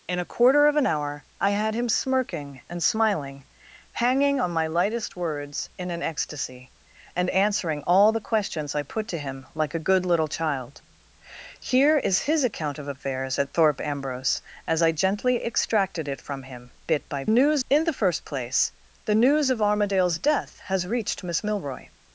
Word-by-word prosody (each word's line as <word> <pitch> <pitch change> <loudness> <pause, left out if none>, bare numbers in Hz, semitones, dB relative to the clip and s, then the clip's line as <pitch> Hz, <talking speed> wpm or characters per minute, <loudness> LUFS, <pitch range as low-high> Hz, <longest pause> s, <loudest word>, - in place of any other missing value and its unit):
In 180 - -2
a 180 - -2
quarter 265 +8 +5
of 295 0 +4
an 280 -3 +3
hour 145 -1 -2
I 200 - +2
had 215 +2 0
him 240 +1 -1
smirking 175 - -1
and 175 0 -6
smiling, 150 -10 0 0.5
hanging 270 +3 +2
on 180 - 0
my 165 -2 0
lightest 195 +8 -1
words 150 -5 -4
in 180 -1 -5
an 170 0 -4
ecstasy, 130 -6 -4 0.4
and 180 +1 +1
answering 190 -7 +1
all 195 +5 +6
the 225 -1 -4
questions 170 -10 -1
I 150 - 0
put 215 +10 -5
to 170 - -3
him 135 -2 -7
like 155 0 -2
a 165 -1 -4
good 190 -1 +4
little 170 -3 +2
child. 145 -3 -4 0.8
"Here 285 +4 +4
is 190 -9 +1
his 305 -1 +1
account 155 - -2
of 145 -1 -8
affairs 135 -1 -3
at 140 0 -1
Thorpe 155 -4 +3
Ambrose, 135 -3 -2 0.3
as 165 +1 +1
I 165 0 +5
gently 205 +9 0
extracted 195 -9 0
it 135 -1 -5
from 135 -2 -7
him 125 -2 -12
bit 160 -3 0
by 140 -2 -3
news: 270 +5 +4
"In 295 +3 +4
the 325 -4 -2
first 185 -6 +1
place, 130 -3 0 0.3
the 210 - +1
news 270 +5 +4
of 250 -4 0
Armadale's 200 -5 +2
death 295 - -1
has 190 -2 -2
reached 230 -1 -2
Miss 175 +1 -2
Milroy. 200 -11 -4
175 Hz, 180 wpm, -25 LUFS, 145-220 Hz, 0.8 s, all